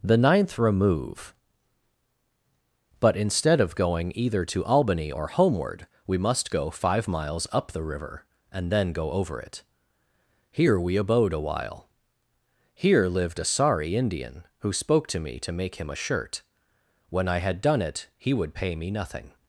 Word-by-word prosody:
THE 115 - +5
NINTH 180 - +5
REMOVE 100 -7 +1 1.6
But - - +5
instead 105 - +4
of - - -1
going 85 -2 -1
either 115 -6 -1
to 85 - -3
Albany 95 - +2
or - - -5
homeward, - - +1 0.2
we 95 - 0
must 115 +7 0
go - - -2
five 105 +4 -1
miles 80 -1 -3
up - - -2
the 80 - -6
river, 75 -2 -9 0.2
and 95 -1 -6
then 100 -5 +1
go 80 -1 -4
over 95 -4 -4
it. - - -14 0.9
Here - - +4
we 90 +2 -1
abode 105 0 +3
a 80 - -3
while. 75 - -7 0.8
Here 90 - +4
lived 90 -2 -2
a - - -6
sorry 80 +8 +2
Indian, 90 -7 -4
who 105 - -3
spoke 155 - +2
to 95 - -3
me 70 -5 -9
to 90 - -6
make 90 +2 -5
him 85 - -8
a 70 - -8
shirt. - - -4 0.7
When 90 +1 -1
I 90 0 0
had 95 0 -3
done 150 0 +4
it, - - -5
he 135 +2 0
would 80 - -3
pay 90 -2 -4
me 85 +4 -7
nothing. 100 -4 -8
95 Hz, 165 wpm, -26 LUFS, 85-110 Hz, 1.6 s, THE